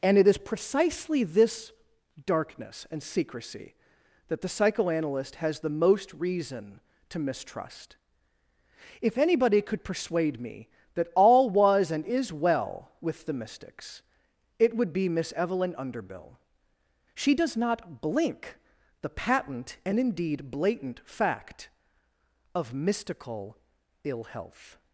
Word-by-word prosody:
And 195 +2 +6
it 195 0 +8
is 205 - +8
precisely 295 +6 0
this 225 +4 +3 0.5
darkness 160 +2 -3
and 155 -2 -7
secrecy 155 +3 -6 0.5
that 160 - -4
the 185 - -4
psychoanalyst 160 - 0
has 155 -2 -3
the 155 - -4
most 185 +6 +3
reason 135 - -6 0.3
to 170 - -7
mistrust. 135 -4 -9 1.0
If 225 +1 0
anybody 260 -9 +5
could 215 +1 -6
persuade 165 - -2
me 115 -1 -12 0.3
that 170 0 -1
all 240 +7 +9
was 200 -3 +5
and 155 -1 -3
is 250 -5 -2
well 170 +3 0
with 160 -1 -6
the 155 - -3
mystics 110 -4 -12 0.6
it 230 0 +4
would 235 -8 0
be 190 0 0
Miss 165 -1 -2
Evelyn 180 0 -1
Underbill. 115 -9 -11 0.8
She 285 - +3
does 330 -4 0
not 230 - -3
blink 310 - -2 0.4
the - - -6
patent 140 - -2
and 195 +4 0
indeed 170 - -2
blatant, 145 - -2
fact - - -3 0.8
of" 115 - -4
mystical 145 - -5 0.5
ill 125 -6 -5
health." - - -15
175 Hz, 125 wpm, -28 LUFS, 150-220 Hz, 1.0 s, all